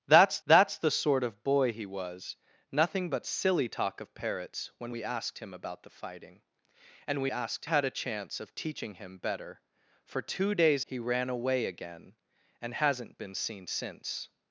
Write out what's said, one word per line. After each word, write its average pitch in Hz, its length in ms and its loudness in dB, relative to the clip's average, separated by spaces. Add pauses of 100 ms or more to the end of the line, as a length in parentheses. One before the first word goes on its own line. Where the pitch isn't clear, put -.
That's 170 380 8
that's 175 320 6
the 156 140 2
sort 135 340 2
of 110 200 -6
boy 139 280 4
he 107 140 -6
was, 92 500 -6 (340)
nothing 170 400 0
but 131 160 -2
silly 175 420 0
talk 101 320 -4
of - 140 -10
parrots 98 640 -6
when 120 160 -8
we 117 120 -6
asked 117 360 -6
him 101 140 -10
about 90 300 -10
the - 60 -18
fighting. 90 520 -14 (680)
And 143 140 0
we 135 100 0
asked 117 360 -4
had 156 200 2
a 135 60 0
chance 107 500 -6
of 110 160 -10
teaching 123 400 -6
him 95 220 -12
better, 92 440 -6 (420)
for - 180 -4
two 202 320 0
days 156 320 4
he 131 160 -6
ran 123 300 0
away 127 380 0
again, 87 480 -8 (460)
and 120 140 -6
hasn't 127 440 -2
been 95 160 -8
seen 98 320 -8
since. - 640 -8 (220)